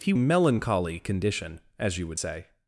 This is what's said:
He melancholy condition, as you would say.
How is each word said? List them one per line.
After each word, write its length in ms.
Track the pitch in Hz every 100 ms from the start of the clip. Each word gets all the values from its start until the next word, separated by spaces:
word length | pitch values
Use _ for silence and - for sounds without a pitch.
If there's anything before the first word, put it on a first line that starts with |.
He 120 | - 190
melancholy 800 | 131 175 165 113 113 98 87 85
condition, 600 | - 95 104 - 82 80 _ -
as 200 | 110 87
you 80 | 82
would 140 | 80
say. 320 | 87 80 - _